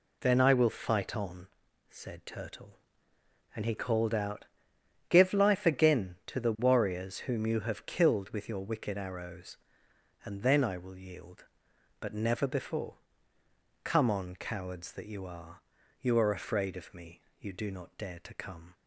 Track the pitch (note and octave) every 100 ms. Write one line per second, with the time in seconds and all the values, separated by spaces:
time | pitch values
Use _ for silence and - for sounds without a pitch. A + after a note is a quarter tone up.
0 | _ _ B2+ B2 C3 B2+ A#2+ - - A2
1 | F#2+ A2+ F#2+ F2+ F#2 _ _ _ _ -
2 | G2 E2+ - - F2+ - G2+ - _ _
3 | _ _ _ _ _ - A2 A2 - A2
4 | A2+ A2 G#2 G#2 - _ _ _ _ _
5 | _ F3+ F#3 G3+ G3+ G3 E3+ C#3 D#3 C#3
6 | F#2 F2+ - B2+ A#2 G#2+ B2 B2+ G2+ F2+
7 | F#2+ - - A#2 A2 A2+ G#2 G#2+ - -
8 | E3 A2 F#2+ G#2+ - G2+ G2 A2+ - G2+
9 | F#2+ F#2 F2+ F2 - - _ _ _ _
10 | _ _ - G2+ A#2 D3 A#2+ F2+ F#2 F#2
11 | F#2 E2+ E2+ F#2 - _ _ _ _ _
12 | A#2 G#2 A2+ A#2 C3+ C3+ - D#3 F#2+ -
13 | _ _ _ _ _ _ _ _ - D#3+
14 | B2 G2+ F2+ F#2 - G#2+ F#2 F2+ - -
15 | G2+ G#2 F#2 F2 E2 F2 _ _ _ _
16 | B2 A#2 G#2+ G2 - G#2+ G2 G2 - F2+
17 | E2+ - _ _ G2+ F2+ G#2 F#2+ E2+ -
18 | G2 F2 - - - F2 E2 _